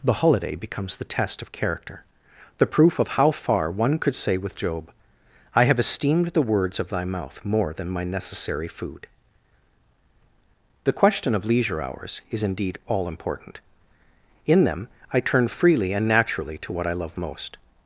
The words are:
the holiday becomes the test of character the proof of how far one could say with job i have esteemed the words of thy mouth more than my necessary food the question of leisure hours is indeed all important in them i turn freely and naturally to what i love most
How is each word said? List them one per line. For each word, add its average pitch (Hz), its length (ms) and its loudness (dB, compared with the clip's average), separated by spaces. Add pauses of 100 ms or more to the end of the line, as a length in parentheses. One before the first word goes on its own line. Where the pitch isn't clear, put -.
the 120 180 2
holiday 98 340 2
becomes 92 400 -8
the - 100 -10
test - 380 -4
of - 80 -16
character - 520 -6 (540)
the 135 80 6
proof - 320 4
of 185 120 0
how 139 200 4
far 95 400 0
one 113 300 0
could 139 160 -2
say - 200 0
with 92 200 -6
job 82 360 -6 (640)
i 123 100 6
have 120 140 2
esteemed 156 500 2
the 170 120 2
words 101 380 0
of 95 100 -4
thy 90 160 -2
mouth 90 380 -6
more 101 280 0
than 85 160 -6
my 90 160 -4
necessary 90 640 -4
food - 380 -10 (1800)
the 131 80 2
question 180 420 2
of 95 100 -2
leisure 107 380 0
hours - 480 -10
is 107 100 -4
indeed 95 460 -2
all 95 200 0
important - 540 -8 (880)
in 175 160 6
them 90 240 0 (260)
i 131 60 4
turn 123 280 2
freely 117 460 2
and 104 140 0
naturally 101 520 0
to - 120 -10
what 85 160 -2
i 85 60 0
love 87 220 -6
most - 440 -8 (260)